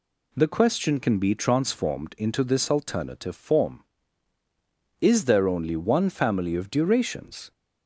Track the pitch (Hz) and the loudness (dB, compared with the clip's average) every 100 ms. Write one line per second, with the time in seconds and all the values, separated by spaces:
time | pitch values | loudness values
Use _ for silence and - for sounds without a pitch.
0 | _ _ _ - 156 - 233 - - 143 | _ _ _ 0 0 4 2 2 -2 0
1 | 127 101 98 107 - 123 135 - 80 67 | 0 2 2 0 2 0 0 -4 -4 -4
2 | 76 - 110 120 127 131 - 147 - 92 | -8 -6 -4 -2 0 -2 0 -2 -2 -6
3 | 69 64 92 - - 156 85 64 _ _ | -6 -8 -10 -10 0 0 0 -6 _ _
4 | _ _ _ _ _ _ _ _ _ _ | _ _ _ _ _ _ _ _ _ _
5 | 190 233 131 104 95 90 82 82 87 147 | 2 2 4 4 4 0 -2 -2 0 2
6 | 190 - 127 98 87 87 98 143 165 240 | 0 0 0 0 0 -2 -2 -2 0 0
7 | 233 - 131 - - _ _ _ | -2 -8 -14 -18 -18 _ _ _